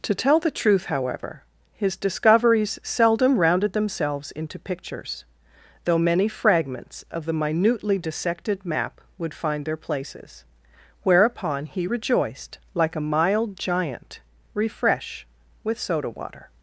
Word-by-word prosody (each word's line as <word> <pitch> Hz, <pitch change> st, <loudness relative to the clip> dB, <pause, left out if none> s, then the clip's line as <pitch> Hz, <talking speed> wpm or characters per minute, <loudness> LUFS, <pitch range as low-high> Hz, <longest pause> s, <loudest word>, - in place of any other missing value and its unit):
To 205 Hz, -, 0 dB
tell 280 Hz, -, +4 dB
the 325 Hz, -1 st, 0 dB
truth, 200 Hz, -7 st, +3 dB
however, 135 Hz, -6 st, -4 dB, 0.3 s
his 195 Hz, -2 st, -1 dB
discoveries 220 Hz, +3 st, +4 dB
seldom 235 Hz, +3 st, +4 dB
rounded 180 Hz, +4 st, +3 dB
themselves 150 Hz, -9 st, -2 dB
into 155 Hz, +1 st, -8 dB
pictures, 180 Hz, -, -8 dB, 0.6 s
though 170 Hz, -1 st, +3 dB
many 170 Hz, +4 st, +3 dB
fragments 165 Hz, -10 st, 0 dB
of 165 Hz, -2 st, -6 dB
the 165 Hz, -, -2 dB
minutely 195 Hz, +7 st, +1 dB
dissected 175 Hz, +4 st, -4 dB
map 160 Hz, -3 st, -3 dB, 0.2 s
would 165 Hz, -3 st, -5 dB
find 150 Hz, -2 st, -3 dB
their 155 Hz, 0 st, -3 dB
places, 140 Hz, -3 st, -8 dB, 0.6 s
whereupon 180 Hz, -6 st, +3 dB
he 175 Hz, +3 st, -4 dB
rejoiced 215 Hz, -, -2 dB, 0.2 s
like 165 Hz, -1 st, +1 dB
a 155 Hz, -, -3 dB
mild 185 Hz, +8 st, +1 dB
giant 175 Hz, -9 st, -3 dB, 0.3 s
refresh 210 Hz, -, -1 dB, 0.4 s
with 225 Hz, +1 st, -2 dB
soda 155 Hz, -7 st, -2 dB
water. 115 Hz, -, -12 dB
180 Hz, 125 wpm, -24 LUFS, 155-210 Hz, 0.6 s, tell